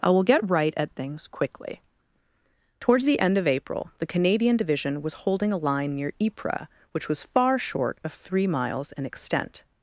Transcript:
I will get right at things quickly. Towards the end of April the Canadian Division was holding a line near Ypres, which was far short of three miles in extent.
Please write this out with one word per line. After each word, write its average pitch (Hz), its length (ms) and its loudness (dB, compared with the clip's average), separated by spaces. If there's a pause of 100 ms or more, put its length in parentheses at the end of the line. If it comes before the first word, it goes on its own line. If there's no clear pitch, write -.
I - 80 4
will 185 140 6
get 233 180 6
right 165 360 2
at 151 180 -4
things 143 320 -8
quickly. - 540 -6 (960)
Towards 247 260 4
the 285 140 4
end 190 180 4
of 180 100 2
April - 520 -2
the 165 80 -4
Canadian 208 500 2
Division 147 440 -2
was 156 240 -8
holding 196 260 0
a 196 60 -2
line 143 380 0
near 143 240 -4
Ypres, - 480 -4 (260)
which - 160 -4
was 151 140 -4
far 254 360 2
short - 440 -4
of 156 100 -8
three 190 340 -2
miles 131 460 -2
in 135 120 -6
extent. - 580 -4 (200)